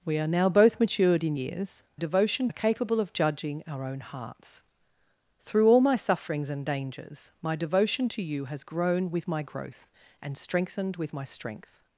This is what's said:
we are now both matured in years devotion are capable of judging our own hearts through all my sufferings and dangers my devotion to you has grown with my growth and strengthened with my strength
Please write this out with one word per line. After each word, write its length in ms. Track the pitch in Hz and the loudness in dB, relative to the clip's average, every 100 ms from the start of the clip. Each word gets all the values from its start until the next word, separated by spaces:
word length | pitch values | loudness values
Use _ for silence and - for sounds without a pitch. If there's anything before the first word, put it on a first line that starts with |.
we 140 | - 151 | -4 -2
are 100 | 156 | 0
now 220 | 175 185 | 2 4
both 300 | 175 226 - | 8 6 6
matured 440 | 233 - 180 170 | 0 4 4 4
in 120 | 165 | 2
years 500 | 147 127 - 196 - _ | -2 -4 -6 -8 -10 _
devotion 540 | - 160 185 208 - 254 | -10 0 2 2 0 -4
are 60 | |
capable 460 | - 214 220 220 226 | 0 0 0 0 -2
of 140 | 196 | -2
judging 500 | - 156 147 151 147 - | 0 0 0 -6 -8 -8
our 180 | 139 | -8
own 160 | 135 135 | -6 -8
hearts 600 | - 135 120 - - - _ _ _ _ _ _ _ _ | -10 -10 -10 -14 -20 -20 _ _ _ _ _ _ _ _
through 300 | - 214 220 | -2 4 6
all 140 | 247 | 8
my 140 | 269 254 | 6 2
sufferings 520 | - 180 - 151 143 | 0 -2 -2 -6 -4
and 160 | 143 | -4
dangers 680 | 139 139 135 - - 147 - _ | -4 -4 -4 -10 -14 -16 -18 _
my 120 | 165 | -6
devotion 540 | 160 160 185 214 - 247 | -4 0 2 2 0 -2
to 140 | - | -2
you 240 | 170 143 131 | -4 -4 -6
has 180 | 143 | -8
grown 460 | - 165 175 180 185 | -6 -2 0 0 0
with 180 | 170 170 | -2 -2
my 140 | 156 | -4
growth 480 | 147 139 131 - _ _ _ _ | -4 -10 -10 -14 _ _ _ _
and 160 | 147 135 | -10 -10
strengthened 580 | - 175 180 - 190 175 | -2 -2 -2 -4 -6 -6
with 160 | 156 | -8
my 120 | 147 | -8
strength 600 | 131 - 120 107 - _ _ | -10 -10 -10 -12 -16 _ _